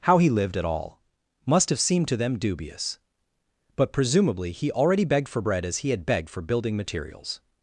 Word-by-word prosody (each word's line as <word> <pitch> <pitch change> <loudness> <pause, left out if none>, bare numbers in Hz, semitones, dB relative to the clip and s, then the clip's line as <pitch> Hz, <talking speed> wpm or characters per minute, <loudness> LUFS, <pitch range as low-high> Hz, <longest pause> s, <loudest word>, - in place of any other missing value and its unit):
How 180 +1 +8
he 170 -3 +6
lived 100 -3 0
at 85 - -2
all 80 -1 -5 0.5
must 170 +7 +5
have 155 -7 0
seemed 175 +1 +3
to 130 - 0
them 120 +1 -1
dubious; 90 -8 -4 0.8
but - - +1
presumably 130 - +2
he 145 +12 -3
already 195 +4 +3
begged 140 -3 +1
for 120 - -4
bread 95 -5 -1
as 90 - -2
he 140 -2 -2
had 95 -10 -3
begged 80 0 0
for 95 - -9
building 115 +4 -2
materials. 85 -6 -7
120 Hz, 195 wpm, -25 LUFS, 90-150 Hz, 0.8 s, How